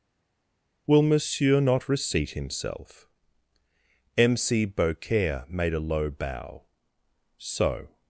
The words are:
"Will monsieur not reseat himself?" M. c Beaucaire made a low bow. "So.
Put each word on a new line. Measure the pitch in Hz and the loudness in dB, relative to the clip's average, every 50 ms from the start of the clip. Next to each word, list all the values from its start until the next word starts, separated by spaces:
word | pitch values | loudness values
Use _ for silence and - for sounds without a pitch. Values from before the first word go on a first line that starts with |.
| _ _ _ _ _ _ _ _ _ _ _ _ _ _ _ _ _ | _ _ _ _ _ _ _ _ _ _ _ _ _ _ _ _ _
"Will | - 147 151 | 4 6 6
monsieur | 151 151 151 151 - - - - 143 139 139 139 | 6 6 2 2 0 -4 -4 0 2 4 4 4
not | 143 127 127 131 - | 4 4 2 2 0
reseat | - 139 139 - - - 80 73 - | -2 -4 -2 -2 -2 -2 -2 -2 -2
himself?" | - 73 69 69 - - - 53 50 - - _ - - _ _ _ _ _ _ _ _ _ _ _ _ _ _ _ _ _ _ _ _ _ _ _ | -6 -8 -8 -8 -8 -8 -8 -8 -8 -10 -14 _ -20 -20 _ _ _ _ _ _ _ _ _ _ _ _ _ _ _ _ _ _ _ _ _ _ _
M. | - 117 120 123 | 4 4 4 4
c | 117 - - 120 110 107 | 0 -2 0 0 0 0
Beaucaire | 101 101 - 87 80 80 _ - - 113 107 95 80 71 65 65 | 0 0 0 0 0 0 _ -4 -2 0 0 2 0 -2 -4 -8
made | - 82 87 85 85 80 | -8 -4 -2 -2 -2 -2
a | 78 | -2
low | 78 78 80 78 76 76 | -2 -2 -2 -2 -2 -4
bow. | 71 _ 73 67 65 60 - - - - _ _ _ _ _ _ _ _ _ _ _ _ _ _ _ | -4 _ -8 -8 -6 -10 -12 -14 -16 -18 _ _ _ _ _ _ _ _ _ _ _ _ _ _ _
"So. | _ - - - - 98 80 62 53 - - _ _ _ | _ -16 -14 -4 -2 -2 -2 -2 -4 -10 -16 _ _ _